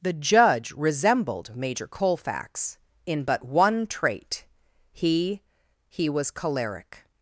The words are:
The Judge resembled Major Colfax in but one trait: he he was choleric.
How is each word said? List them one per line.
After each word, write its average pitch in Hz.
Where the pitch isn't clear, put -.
The 180
Judge 156
resembled 147
Major 127
Colfax -
in 151
but 131
one 196
trait: -
he 175
he 160
was 143
choleric. 127